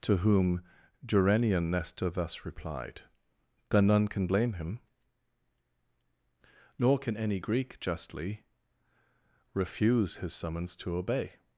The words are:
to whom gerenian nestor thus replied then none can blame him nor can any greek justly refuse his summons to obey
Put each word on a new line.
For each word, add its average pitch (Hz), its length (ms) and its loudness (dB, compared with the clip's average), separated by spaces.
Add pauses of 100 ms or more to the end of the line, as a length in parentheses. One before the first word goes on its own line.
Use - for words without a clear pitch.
to 101 160 2
whom 90 460 2 (420)
gerenian 101 640 2
nestor 90 400 -2
thus 85 360 -6
replied 76 560 -10 (680)
then 101 180 6
none 104 200 4
can 98 200 -2
blame 107 260 2
him 90 260 -6 (2000)
nor 131 180 4
can 127 180 -4
any 107 240 -2
greek 113 440 -4
justly 85 640 -6 (1080)
refuse 107 640 2
his 87 160 -6
summons 85 440 -6
to 87 180 -6
obey 98 440 -4 (180)